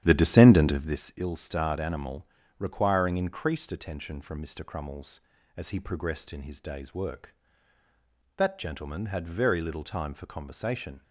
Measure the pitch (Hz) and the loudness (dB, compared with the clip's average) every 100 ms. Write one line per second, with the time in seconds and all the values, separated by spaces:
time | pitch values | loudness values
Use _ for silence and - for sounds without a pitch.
0 | - 156 85 120 120 90 76 71 76 73 | 6 6 8 12 12 12 6 0 -2 -6
1 | - - 90 82 - 82 80 76 78 78 | -6 -8 -6 -6 -6 -4 -2 -2 -4 -6
2 | 67 69 - _ _ _ 98 - 101 95 | -8 -10 -14 _ _ _ -10 -2 2 2
3 | 90 90 90 - 160 160 - 78 - 76 | 2 0 -4 -4 -4 -4 -6 -10 -10 -12
4 | - 73 - 78 78 - 80 82 73 71 | -10 -12 -10 -10 -10 -12 -10 -10 -10 -12
5 | 71 - _ _ _ - 85 95 - 82 | -14 -18 _ _ _ -14 -8 -8 -6 -6
6 | 82 78 - 76 69 73 - 71 67 90 | -4 -6 -8 -12 -12 -12 -12 -12 -10 -8
7 | 92 64 - _ _ _ _ _ _ _ | -8 -8 -18 _ _ _ _ _ _ _
8 | _ _ _ - 190 190 82 73 73 78 | _ _ _ -2 -2 -2 -10 -8 -8 -8
9 | 107 95 82 87 123 87 82 78 76 92 | -6 -6 -6 -2 0 0 -2 -8 -8 -6
10 | 76 71 - 82 73 - 110 123 - 69 | -8 -8 -12 -12 -12 -8 -8 -6 -10 -16
11 | _ | _